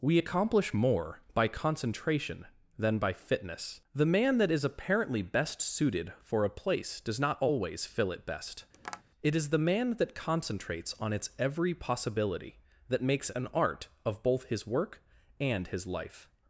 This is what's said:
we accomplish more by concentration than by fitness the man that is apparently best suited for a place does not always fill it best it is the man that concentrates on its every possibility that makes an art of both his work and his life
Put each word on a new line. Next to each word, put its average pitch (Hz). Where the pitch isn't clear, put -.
we 160
accomplish 185
more 101
by 113
concentration 143
than 110
by 101
fitness -
the 143
man 226
that 208
is 156
apparently 143
best 123
suited 92
for 107
a 98
place -
does 110
not 147
always 95
fill 95
it -
best -
it 147
is 147
the 156
man 202
that -
concentrates -
on 110
its 104
every 156
possibility 107
that 123
makes 135
an 127
art 120
of 104
both 127
his -
work 143
and 110
his 92
life -